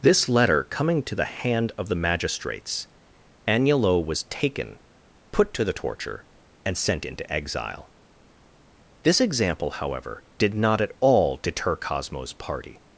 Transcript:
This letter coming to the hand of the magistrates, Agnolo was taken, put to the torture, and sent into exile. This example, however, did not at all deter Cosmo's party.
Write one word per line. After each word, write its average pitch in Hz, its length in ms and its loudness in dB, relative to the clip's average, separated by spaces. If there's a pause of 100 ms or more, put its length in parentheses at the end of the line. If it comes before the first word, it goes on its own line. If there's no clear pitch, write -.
This 151 240 4
letter 117 360 4
coming 156 400 -2
to - 120 -8
the - 100 0
hand 117 520 -2
of 95 100 -4
the 101 80 0
magistrates, 85 920 -4 (600)
Agnolo 110 560 4
was 78 200 -4
taken, - 540 -4 (540)
put 208 220 2
to 117 100 -2
the 95 100 0
torture, - 540 -8 (400)
and 95 120 -2
sent 80 280 -2
into 65 280 -10
exile. 58 580 -6 (1120)
This 165 160 4
example, 110 520 0
however, 65 520 -8 (160)
did 107 160 4
not 110 260 2
at 104 200 0
all 98 420 4
deter - 320 -2
Cosmo's 71 580 -6
party. - 460 -10 (180)